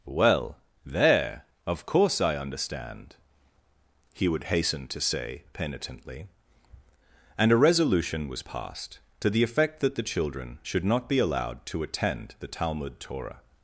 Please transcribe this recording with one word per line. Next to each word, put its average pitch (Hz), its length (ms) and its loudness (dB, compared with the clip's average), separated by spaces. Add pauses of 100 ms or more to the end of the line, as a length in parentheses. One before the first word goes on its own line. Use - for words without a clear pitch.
"Well, 73 520 2 (280)
there! 73 600 2 (220)
Of 87 180 -4
course, 190 360 2
I 82 140 2
understand!" 65 800 -8 (960)
he 95 140 0
would 78 180 0
hasten 76 420 -2
to - 120 -10
say, 67 440 -4 (100)
penitently. 73 720 -8 (1080)
And 113 140 6
a 117 40 10
resolution 117 720 4
was 64 160 -10
passed, - 580 -12 (200)
to 107 100 2
the 110 140 4
effect 156 380 0
that 135 140 2
the 117 80 -2
children 71 600 -4
should 87 220 -2
not 120 240 2
be 139 100 2
allowed 64 500 0
to 80 140 -4
attend 65 580 -4
the 71 80 -10
Talmud 76 520 -4
Torah. 64 420 -8 (240)